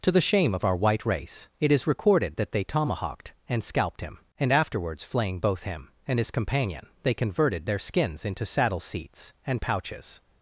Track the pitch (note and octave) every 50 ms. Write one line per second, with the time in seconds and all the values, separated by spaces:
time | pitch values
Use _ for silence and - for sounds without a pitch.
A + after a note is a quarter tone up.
0 | - F3+ E3+ F3+ - - - G3+ F3 A#2+ F#2+ F2+ - G2 F#2 F2 G2 G#2+ A2 A2
1 | - A#2 F#2+ D#2+ F2 - - - - _ _ _ D3+ D3 D3 C3+ - D#3+ C#3 -
2 | - G#3 G3 E3+ F#2+ E2 D#2 - G#2 - - G#2+ F#2+ - - D3+ D#3 B2 F2+ -
3 | - D#2 - _ - - - _ _ - B2 A#2 - - - C#3 G#2 F2 _ -
4 | F2 D#2 - - _ _ _ _ D3 B2+ C3 D3+ D#3+ - - G#2 E2+ E2 D#2+ -
5 | - - - B2 A2 F#2+ F#2 F2 E2 G#2 F#2+ F2 - G2+ E2+ D#2 C2 - _ _
6 | _ - B2+ A#2+ A2 - - B2 G#2+ - C3 C#3+ C3 G2 D#2+ - - - _ _
7 | - B2+ A#2 - B2 G#2 F#2 - D#3 C3+ F#2+ E2 D#2 G#2 G#2 G2 - - - F3+
8 | D3 F#2 D#2 D#2 - G#2+ F#2+ - A2+ - - - B2+ A2+ F#2+ E2+ - - - F2+
9 | D2 - _ - - - _ _ _ - B2+ A#2 - - A2 F#2 - - - -
10 | - - - - _ _ _ _